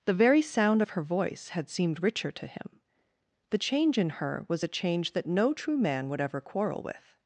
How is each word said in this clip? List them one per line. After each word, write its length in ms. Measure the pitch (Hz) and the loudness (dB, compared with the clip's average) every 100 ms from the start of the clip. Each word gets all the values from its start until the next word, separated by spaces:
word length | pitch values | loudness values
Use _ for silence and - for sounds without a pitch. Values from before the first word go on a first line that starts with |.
The 80 | - | 0
very 280 | 185 233 302 | 4 6 6
sound 400 | 302 - 208 220 | 4 2 4 4
of 120 | 214 | 2
her 120 | - | -2
voice 460 | 151 175 185 - - | -2 -2 -2 -6 -8
had 200 | 175 139 | -6 -6
seemed 320 | - 175 160 | 0 0 2
richer 300 | 180 - 151 | -2 -2 -8
to 160 | - - | -8 -12
him; 320 | - - _ _ _ _ _ _ _ _ | -12 -16 _ _ _ _ _ _ _ _
the 80 | 208 | -2
change 400 | - 277 320 247 | 0 2 2 2
in 120 | 170 - | 0 -2
her 240 | 143 143 - | -4 -6 -4
was 160 | 170 | -4
a 60 | 170 | -2
change 460 | - 180 170 170 | -2 -2 0 -2
that 120 | 185 | -4
no 300 | - 180 240 | 0 2 2
true 220 | 302 - 302 | 0 -2 0
man 300 | 185 135 135 | 0 0 -2
would 120 | 143 | -2
ever 180 | 139 143 | -2 -4
quarrel 440 | - 190 208 - | -6 -4 -2 -4
with. 320 | - - _ _ | -8 -12 _ _